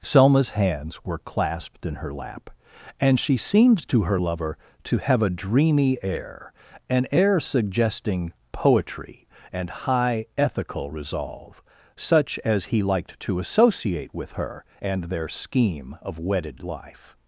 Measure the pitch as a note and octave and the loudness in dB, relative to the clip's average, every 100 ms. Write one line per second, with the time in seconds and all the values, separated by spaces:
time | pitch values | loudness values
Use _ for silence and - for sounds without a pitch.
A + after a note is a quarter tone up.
0 | - C#3 C3+ C3+ C3 - G2 D2 D2+ - | 4 6 8 6 2 0 0 0 -6 -10
1 | - E2 - - E2 E2+ - _ F2 D2+ | -8 -8 -4 -2 -2 -2 -8 _ -8 -6
2 | D2+ C#2+ A#1 - - - _ - - - | -8 -8 -10 -14 -18 -20 _ -20 -20 -2
3 | C3+ C3 - C3 - G#3 B3 G#3 - A#2+ | 2 2 2 0 4 6 6 4 2 0
4 | F2 F#2+ F2 E2 D#2 D2+ _ _ - A2 | 2 0 0 -2 -4 -6 _ _ -2 -2
5 | - B2 G#2 F2 F#2+ A#2+ D#3+ D3 C3+ C3 | 2 2 2 0 0 2 4 4 2 0
6 | F#2+ D#2 - - - _ - - _ B2+ | -2 -4 -8 -14 -20 _ -20 -20 _ -2
7 | C3 D3 G3+ F#3+ - C3 G#2 F#2 A2+ - | 2 2 4 2 0 0 0 0 0 0
8 | - F2+ E2+ - _ - C#3+ A#2 - - | -2 -2 -4 -8 _ 0 4 4 2 -10
9 | - - _ - - F#2 F2 - - B2+ | -14 -18 _ -20 -10 -8 -8 -6 -2 0
10 | B2 A#2 A2 - C#3+ - F2+ - C#2+ D#2 | 2 -2 -4 -2 -2 -2 -6 -6 -6 -8
11 | D2 D#2 C2+ - - - _ _ _ - | -6 -6 -6 -10 -16 -20 _ _ _ -12
12 | - D#3+ C#3+ - A2+ G#2 - A2+ G2 F#2 | 2 2 2 -4 0 0 2 0 2 0
13 | - - - F2+ F2+ - A#3+ - G#2+ E2+ | -2 -10 -4 -2 0 4 4 4 -4 -4
14 | C#2 E2+ D#2 - D2 - _ _ G2 F#2+ | -6 -10 -8 -6 -6 -8 _ _ -4 -4
15 | E2+ F2 D#2+ - - B2+ A2+ D#2 C2 D2+ | -4 -4 -4 -8 -2 2 2 0 -10 -10
16 | - E2 E2+ G2 D#2+ C2 F2 D2 D2 - | -10 -6 -2 -2 -4 -10 -8 -8 -12 -20
17 | - _ | -20 _